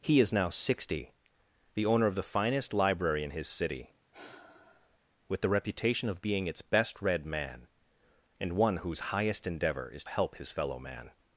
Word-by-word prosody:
He 150 -3 +6
is 115 -3 +5
now 100 -4 +2
sixty, - - +2 0.6
the 105 - 0
owner 115 0 +5
of 100 - -1
the 95 - -2
finest 115 +8 0
library 90 -6 +2
in 75 - -7
his - - 0
city, 65 -2 +1 1.4
with - - -4
the - - +2
reputation 115 +4 0
of 90 -3 -5
being 100 -3 -1
its 80 - -4
best - - +1
read 85 -4 0
man, 65 -6 -6 0.7
and 90 -2 -4
one 105 -1 +3
whose 85 -2 -4
highest 105 +1 0
endeavor 85 -4 -2
is - - -7
help - - -2
his - - -8
fellow 65 - -4
man. 65 -1 -13
95 Hz, 170 wpm, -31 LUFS, 80-105 Hz, 1.4 s, He